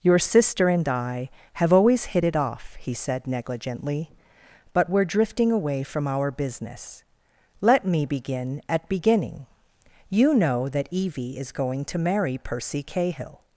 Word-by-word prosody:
"Your 180 0 +7
sister 215 -2 +4
and 175 -3 +1
I 125 0 -3 0.2
have 170 0 +1
always 230 +7 +6
hit 175 -3 0
it 170 -2 +1
off," 135 -6 -3
he 125 - -6
said 130 +1 -5
negligently. 130 +5 -5 0.6
"But 180 0 +3
we're 195 +2 +3
drifting 220 +4 +1
away 145 -11 -1
from 145 +1 -4
our 140 +1 -1
business. 135 -4 -8 0.6
Let 235 +1 +5
me 160 -5 +1
begin 135 0 -5
at 165 0 -1
beginning. 185 - +1 0.6
You 255 +10 +4
know 135 - +2
that 140 0 -3
Evie 150 -9 -4
is 130 -2 -8
going 135 +1 -3
to 175 - -5
marry 175 -5 0
Percy 120 +4 -6
Cahill." 175 -3 -5
150 Hz, 150 wpm, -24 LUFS, 130-185 Hz, 0.6 s, Your